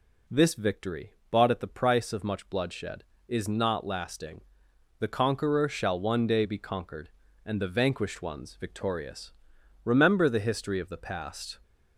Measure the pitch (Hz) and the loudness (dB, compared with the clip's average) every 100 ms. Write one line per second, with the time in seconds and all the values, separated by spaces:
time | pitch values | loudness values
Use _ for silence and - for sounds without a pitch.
0 | _ _ _ 120 165 - 104 - 98 78 | _ _ _ 4 4 4 -2 -2 -6 -8
1 | - _ _ 113 120 120 104 - 123 123 | -10 _ _ 6 6 4 -2 0 2 2
2 | - 104 101 98 - 95 87 - - - | 0 -4 -4 -4 -4 -4 -4 -6 -10 -12
3 | - _ - 120 104 107 113 110 - 92 | -16 _ -4 -4 -2 0 2 0 -2 -6
4 | 87 - 78 - - _ _ _ _ _ | -6 -10 -12 -14 -20 _ _ _ _ _
5 | 113 - 131 135 151 147 147 - 101 90 | -6 0 0 2 0 0 0 0 -2 0
6 | 104 117 117 113 104 101 - 95 87 78 | 2 2 2 2 2 -4 -6 -8 -6 -14
7 | - - - - - 107 95 92 131 - | -14 -20 -20 -18 -6 -4 -2 2 2 2
8 | 101 - 85 73 64 - 92 - 101 87 | -4 -4 -8 -8 -12 -12 -12 -4 -4 -2
9 | 67 - - - - - - - - 127 | -6 -12 -18 -20 -20 -20 -20 -6 2 6
10 | 160 202 156 113 110 104 - 95 85 85 | 6 6 4 2 0 -4 -4 -4 -4 -10
11 | - 90 71 - - - _ _ _ | -8 -8 -8 -12 -14 -16 _ _ _